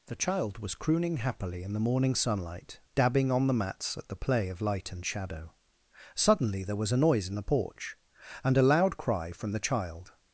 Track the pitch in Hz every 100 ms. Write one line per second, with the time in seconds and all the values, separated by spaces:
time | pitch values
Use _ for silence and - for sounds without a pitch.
0 | - 117 - 190 110 101 104 - - 165
1 | 170 156 123 - 92 90 95 104 113 127
2 | 131 123 123 104 85 87 - - _ -
3 | 123 131 131 127 135 123 95 - - -
4 | - 95 - 123 92 92 107 98 - 92
5 | - 104 92 80 82 _ _ _ _ -
6 | - - - 214 117 98 95 104 104 123
7 | 160 120 90 101 - 139 - - - -
8 | _ _ - - 135 131 131 156 190 -
9 | - 95 82 85 104 104 - 120 87 82
10 | 90 _ _